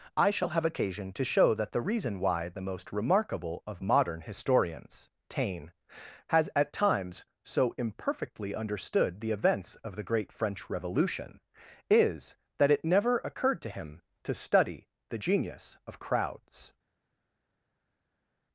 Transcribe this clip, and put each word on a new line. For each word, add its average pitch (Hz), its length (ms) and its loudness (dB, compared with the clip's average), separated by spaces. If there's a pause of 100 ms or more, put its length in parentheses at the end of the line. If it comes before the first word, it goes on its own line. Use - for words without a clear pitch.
(180)
I 180 140 6
shall - 180 0
have 160 160 2
occasion 98 480 -2
to 139 100 -2
show 143 300 6
that 107 200 -2
the 120 80 2
reason 185 420 -2
why 87 260 2
the 90 140 -8
most 95 320 -6
remarkable 104 760 -2
of 95 140 -8
modern 95 400 2
historians, 101 880 -2 (180)
Taine, 90 460 -6 (560)
has 160 260 4
at 147 160 2
times 101 540 -2 (180)
so - 340 0
imperfectly 113 800 -4
understood 104 640 -2
the 110 140 -2
events 107 500 0
of 107 140 -8
the 101 100 -6
great 113 240 0
French - 400 -4
Revolution 92 680 -2 (500)
is, 117 460 2 (220)
that 143 120 6
it 143 140 2
never 202 400 2
occurred 247 380 -2
to 110 60 -6
him 82 360 -8 (220)
to 135 100 -2
study 120 520 2 (220)
the 117 100 -6
genius 113 720 -2
of - 140 -14
crowds. - 760 -4 (1800)